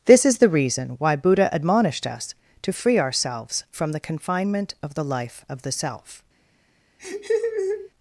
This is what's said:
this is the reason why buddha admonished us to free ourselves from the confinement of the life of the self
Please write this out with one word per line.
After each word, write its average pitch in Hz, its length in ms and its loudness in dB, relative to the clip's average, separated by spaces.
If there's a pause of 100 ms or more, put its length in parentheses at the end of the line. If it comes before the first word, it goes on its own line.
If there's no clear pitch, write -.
this 247 180 10
is 254 140 2
the 226 100 6
reason 127 480 -2
why 151 180 2
buddha 185 360 4
admonished 175 560 0
us 117 260 -10 (300)
to 190 100 -4
free 240 240 0
ourselves 127 720 -4
from 156 220 -4
the 151 80 -4
confinement 185 800 -4
of 143 140 -12
the 156 100 -4
life 127 420 -6
of 135 140 -12
the 139 100 -8
self - 520 -10 (1800)